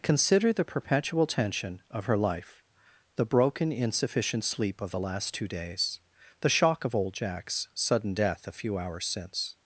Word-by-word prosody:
Consider 195 Hz, +9 st, +5 dB
the 185 Hz, -6 st, 0 dB
perpetual 155 Hz, +4 st, +1 dB
tension 100 Hz, -, -2 dB
of 105 Hz, -3 st, -6 dB
her 110 Hz, -1 st, +3 dB
life, 100 Hz, -5 st, -3 dB, 0.5 s
the 120 Hz, -, +2 dB
broken 135 Hz, +7 st, +3 dB
insufficient 115 Hz, -2 st, 0 dB
sleep 105 Hz, -3 st, -1 dB
of 100 Hz, -, -5 dB
the 95 Hz, -, -4 dB
last 95 Hz, +3 st, -3 dB
two 110 Hz, -, -4 dB
days, 85 Hz, -1 st, -2 dB, 0.4 s
the -, -, +3 dB
shock 165 Hz, 0 st, +5 dB
of 130 Hz, -3 st, -2 dB
"Old 95 Hz, -2 st, 0 dB
Jack's" 90 Hz, -2 st, -3 dB
sudden 100 Hz, -3 st, +1 dB
death 100 Hz, -5 st, 0 dB
a -, -, -7 dB
few 105 Hz, -4 st, -4 dB
hours 90 Hz, -1 st, -6 dB
since! -, -, -3 dB
105 Hz, 170 wpm, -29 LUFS, 95-135 Hz, 0.5 s, Consider